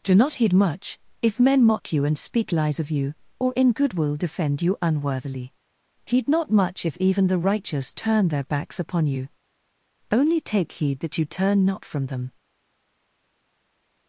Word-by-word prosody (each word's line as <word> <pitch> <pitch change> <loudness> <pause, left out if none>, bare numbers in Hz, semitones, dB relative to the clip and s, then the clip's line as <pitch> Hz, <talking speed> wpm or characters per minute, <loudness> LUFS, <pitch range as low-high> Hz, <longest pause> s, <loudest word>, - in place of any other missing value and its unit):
Do 190 - +4
not 255 +10 +5
heed 225 -6 +2
much 185 -1 +1 0.2
if 225 0 0
men 265 +1 +6
mock 220 -6 +2
you 145 -2 +1
and 150 +1 +1
speak 220 +1 +1
lies 155 -1 0
of 155 -1 -4
you, 140 -1 -2 0.2
or 255 0 0
in 255 -2 +5
goodwill 175 - -1
defend 150 -2 -3
you 180 +4 +1
unworthily. 135 -5 -3 0.5
Heed 255 +3 0
not 325 +1 +1
much 190 -4 +2
if 165 - -2
even 190 0 +2
the 185 0 +1
righteous 180 -7 -1
turn 220 -5 +2
their 140 -3 -3
backs 145 +5 -3
upon 170 -2 -1
you. 135 -1 -4 0.8
Only 300 +9 +3
take 205 - -2
heed 140 -3 -3
that 165 -1 -3
you 160 - +1
turn 195 +4 +1
not 195 0 -1
from 140 -3 -5
them. 130 -1 -7
180 Hz, 170 wpm, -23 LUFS, 145-215 Hz, 0.8 s, men